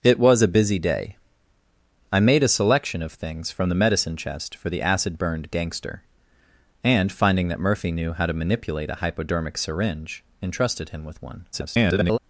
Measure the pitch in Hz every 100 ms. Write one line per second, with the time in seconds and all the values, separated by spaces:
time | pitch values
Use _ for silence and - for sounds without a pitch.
0 | 123 117 123 120 107 98 104 98 85 60
1 | 50 - _ _ _ _ _ _ _ _
2 | _ 98 107 151 131 - 104 139 - 90
3 | 82 - 82 80 80 - 92 90 110 98
4 | - 80 - 71 - - - 80 80 95
5 | 98 82 87 80 78 85 85 - - -
6 | _ _ _ _ _ _ _ _ 123 120
7 | 95 - 101 92 87 85 95 104 90 82
8 | 82 82 85 80 82 117 - 78 73 71
9 | 87 - 78 85 80 - - 80 110 78
10 | 78 - _ _ 92 - 123 - 82 80
11 | 78 - 64 92 - - - 120 104 92
12 | 180 113